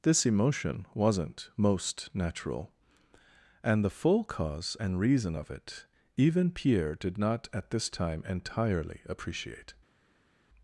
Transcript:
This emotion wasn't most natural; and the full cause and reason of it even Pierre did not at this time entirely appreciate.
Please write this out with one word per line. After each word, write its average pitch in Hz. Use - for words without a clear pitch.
This 160
emotion 110
wasn't 101
most -
natural; 85
and 107
the 98
full 202
cause 80
and 92
reason 110
of 76
it -
even 175
Pierre 87
did 92
not 110
at -
this 113
time 82
entirely 90
appreciate. -